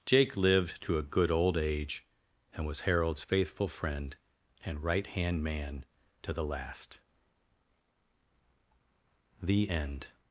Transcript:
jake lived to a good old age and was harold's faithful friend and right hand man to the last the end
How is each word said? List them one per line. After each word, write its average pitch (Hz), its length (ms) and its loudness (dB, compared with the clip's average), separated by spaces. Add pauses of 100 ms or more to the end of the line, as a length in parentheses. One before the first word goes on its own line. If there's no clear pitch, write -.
jake 131 300 4
lived 95 480 4
to 85 140 0
a 76 60 0
good 82 280 2
old 82 260 4
age 76 480 -2 (480)
and 80 120 -4
was 73 160 -4
harold's 82 400 2
faithful 95 500 -2
friend 71 480 -6 (480)
and 78 180 -6
right 85 240 0
hand 87 360 -2
man 73 420 -6 (380)
to 90 100 -6
the 78 120 -4
last 69 540 -8 (2500)
the 101 280 2
end 71 400 -4 (220)